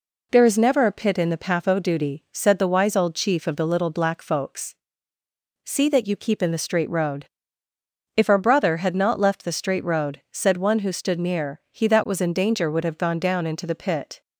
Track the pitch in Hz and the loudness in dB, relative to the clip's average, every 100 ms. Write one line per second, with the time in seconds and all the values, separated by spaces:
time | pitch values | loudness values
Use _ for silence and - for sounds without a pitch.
0 | _ _ _ 240 240 214 233 277 226 - | _ _ _ 6 6 4 2 4 0 0
1 | 214 185 170 165 - 175 190 190 180 165 | -2 0 -2 -2 -2 -2 0 0 0 -2
2 | 147 143 _ - 208 196 185 185 208 202 | -2 -6 _ 0 0 2 2 2 2 2
3 | 175 - - 170 - 147 160 175 170 156 | -2 -2 -2 0 -2 -2 -2 0 -2 0
4 | 165 165 - 151 135 - - _ _ _ | -2 -4 -4 -2 -2 -10 -14 _ _ _
5 | _ _ _ _ _ _ - - 294 277 | _ _ _ _ _ _ -8 -2 2 2
6 | 202 202 - 214 170 165 - 175 156 165 | 0 -4 -2 0 0 -2 -2 -2 -2 -2
7 | 151 143 - _ _ _ _ _ _ _ | -2 -4 -12 _ _ _ _ _ _ _
8 | _ - 214 202 208 277 196 160 185 180 | _ 0 4 4 4 4 2 0 -2 0
9 | 202 - 196 196 - 160 - 190 170 160 | 0 2 0 0 -6 -6 -4 -4 -2 -2
10 | 147 143 _ - 196 185 196 220 196 175 | -2 -8 _ -2 0 0 0 0 -2 -4
11 | - 175 175 175 147 151 _ - 220 220 | -4 -2 -2 -2 -4 -8 _ -4 2 2
12 | - 190 175 170 202 233 160 160 165 156 | 2 -2 -2 0 -2 0 -2 -2 -4 -4
13 | 170 165 180 185 165 156 160 165 - 156 | -4 -2 -2 -2 -4 -6 -6 -6 -4 -4
14 | - - _ | -6 -20 _